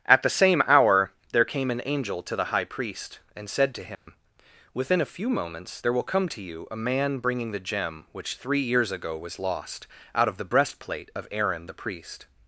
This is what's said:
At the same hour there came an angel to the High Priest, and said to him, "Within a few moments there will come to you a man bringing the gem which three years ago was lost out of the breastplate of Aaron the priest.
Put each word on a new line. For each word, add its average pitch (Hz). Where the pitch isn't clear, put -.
At -
the 131
same 185
hour 107
there 120
came 135
an 120
angel 107
to -
the 95
High 98
Priest, -
and 104
said 135
to 101
him, -
"Within 135
a -
few 220
moments 87
there 120
will 123
come 190
to -
you 85
a 113
man 131
bringing 120
the 95
gem 85
which -
three 139
years 120
ago 82
was 85
lost 90
out 120
of 92
the 95
breastplate 107
of 98
Aaron 92
the 90
priest. -